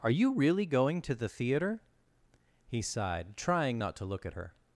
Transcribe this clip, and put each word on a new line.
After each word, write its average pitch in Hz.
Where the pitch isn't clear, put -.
"Are 117
you 226
really 185
going 147
to 139
the 117
theater?" 156
he 117
sighed, 92
trying 147
not 104
to 104
look 95
at 87
her. 85